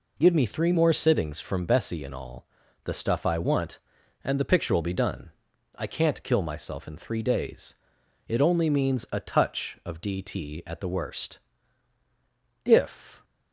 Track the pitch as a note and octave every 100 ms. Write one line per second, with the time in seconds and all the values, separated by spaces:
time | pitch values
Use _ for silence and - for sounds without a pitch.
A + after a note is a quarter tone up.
0 | _ _ E3 E3+ A#2 - E3+ E3+ E3 D3+
1 | D#3+ D3 D#2 D2 - F#2 F2 B2 - E2
2 | C#2 C2+ B1 B1 _ _ _ _ - E2+
3 | - F2 F#2+ E2+ G2+ C#3 E2 - _ _
4 | _ _ - C#3 C3+ F3+ - F2+ E2 F2+
5 | A#2 B1+ D#2+ _ _ _ _ - A2 -
6 | D#3+ C3 - A#2 E2 D2+ - D2 - D#2
7 | - A2+ A2+ A2 D2 - - - _ _
8 | _ _ - A#2 D#3 F3 D#3+ C#3+ C3+ C3
9 | - G#2 - D#3 G#2 - - - F#2 E2
10 | G2+ F#2+ - F#2+ D2 D2+ - E2+ F#2 F2+
11 | C#2+ - - - _ _ _ _ _ _
12 | _ _ _ _ _ _ - A3 D#2+ -
13 | - - _ _ _